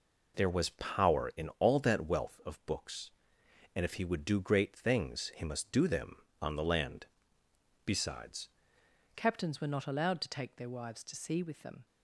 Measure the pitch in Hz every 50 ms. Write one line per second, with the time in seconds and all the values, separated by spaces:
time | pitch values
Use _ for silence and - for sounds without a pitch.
0 | _ _ _ _ _ _ _ - 98 90 87 90 82 - - - - - - -
1 | 98 87 80 67 62 62 - - 78 78 - _ - 113 135 147 131 123 110 -
2 | 82 78 87 76 58 - - - - 90 85 - _ - 80 - _ - - -
3 | - - _ _ _ _ _ _ _ _ _ - - _ _ 98 87 85 - -
4 | 92 85 90 80 73 - 104 101 92 - 107 98 104 - - - - 113 127 117
5 | 82 65 58 - - - - - - 78 73 - - _ - 123 170 180 87 -
6 | 60 - - - - _ _ _ - 78 76 73 78 82 85 82 73 - - -
7 | - _ _ _ _ _ _ _ _ _ _ _ _ _ _ _ _ - 101 -
8 | - - 64 58 57 - - - - - _ _ _ _ _ _ _ _ _ _
9 | _ _ _ - - 226 226 - 196 165 139 - 160 147 143 139 - 151 135 143
10 | 160 185 185 151 - - - 147 127 120 _ - 127 120 123 123 120 117 113 -
11 | - - - - - - 160 175 180 165 147 - - - - 135 - _ _ _